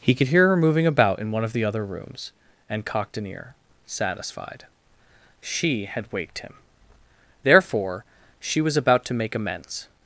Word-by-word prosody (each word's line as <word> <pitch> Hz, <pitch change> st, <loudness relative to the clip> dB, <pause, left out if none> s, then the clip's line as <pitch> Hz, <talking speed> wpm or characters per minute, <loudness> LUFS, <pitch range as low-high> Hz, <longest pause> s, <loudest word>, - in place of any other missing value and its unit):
He 125 Hz, -, +3 dB
could 135 Hz, 0 st, +1 dB
hear 180 Hz, +4 st, +7 dB
her 190 Hz, -, +4 dB
moving 160 Hz, 0 st, +3 dB
about 120 Hz, -, +4 dB
in 110 Hz, +1 st, -6 dB
one 110 Hz, +1 st, -2 dB
of 115 Hz, 0 st, -4 dB
the 120 Hz, -, -1 dB
other 105 Hz, 0 st, -2 dB
rooms 95 Hz, -3 st, -11 dB, 0.4 s
and 105 Hz, 0 st, -5 dB
cocked 105 Hz, 0 st, -5 dB
an 105 Hz, -2 st, -7 dB
ear, 95 Hz, -, -14 dB, 0.3 s
satisfied. -, -, -6 dB, 0.7 s
She 125 Hz, -12 st, -2 dB
had -, -, -7 dB
waked -, -, -7 dB
him. -, -, -16 dB, 0.9 s
Therefore 95 Hz, -2 st, +4 dB, 0.4 s
she 155 Hz, -, 0 dB
was 155 Hz, -1 st, 0 dB
about 125 Hz, -4 st, +4 dB
to 125 Hz, -, -4 dB
make 115 Hz, -1 st, -4 dB
amends. 110 Hz, -4 st, -6 dB
115 Hz, 165 wpm, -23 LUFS, 105-150 Hz, 0.9 s, hear